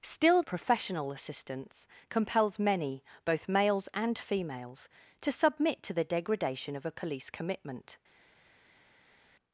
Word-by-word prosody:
Still 345 +3 +6
professional 180 - 0
assistance 135 -1 -9 0.2
compels 220 -2 +2
many, 160 -10 +1 0.2
both 165 0 0
males 195 0 +3
and 225 +3 0
females, 135 -10 -5 0.3
to 290 - +2
submit 310 +1 +3
to 200 - -1
the 165 -1 +2
degradation 170 -7 -1
of 140 - -9
a 165 - -4
police 150 -5 -6
commitment. 165 -7 -7
180 Hz, 115 wpm, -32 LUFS, 140-215 Hz, 0.3 s, Still